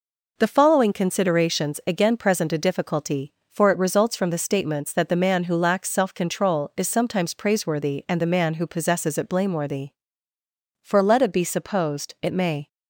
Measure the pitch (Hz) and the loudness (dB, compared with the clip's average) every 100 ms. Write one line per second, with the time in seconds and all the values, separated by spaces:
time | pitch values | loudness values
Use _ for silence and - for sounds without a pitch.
0 | _ _ _ _ 220 - 302 311 220 - | _ _ _ _ 2 6 6 6 4 2
1 | 185 - 180 165 165 - 147 147 - 165 | -2 0 2 2 2 0 -4 -4 -6 2
2 | 208 233 202 185 160 160 185 185 - 156 | 2 2 0 0 0 0 0 -2 -4 -4
3 | - 143 139 _ _ - 202 170 185 202 | -2 -6 -6 _ _ 0 2 2 2 2
4 | 226 - 180 165 - 202 151 147 147 - | 0 0 -2 -2 -2 -2 0 -4 -4 -2
5 | 165 175 185 185 175 170 175 185 - - | 0 0 2 0 0 0 0 0 -2 -2
6 | 190 - 175 - 196 156 143 - 180 233 | -2 -2 -6 0 0 0 -2 -6 -2 0
7 | 240 208 170 - 208 214 - 151 147 139 | 0 -2 -4 -2 -2 0 0 -2 -2 -4
8 | - 170 165 180 165 160 165 170 160 170 | -4 -2 0 0 0 -2 -6 -4 -2 -2
9 | 160 151 - 185 196 165 143 139 139 _ | -2 -4 -2 -2 -2 -4 -6 -8 -10 _
10 | _ _ _ _ _ _ _ _ - 202 | _ _ _ _ _ _ _ _ 0 2
11 | 196 240 240 185 170 185 - 202 156 143 | 4 4 4 0 -2 -4 -4 -2 -2 -4
12 | - - 160 180 180 147 147 _ | -10 -6 -4 -2 -2 -4 -8 _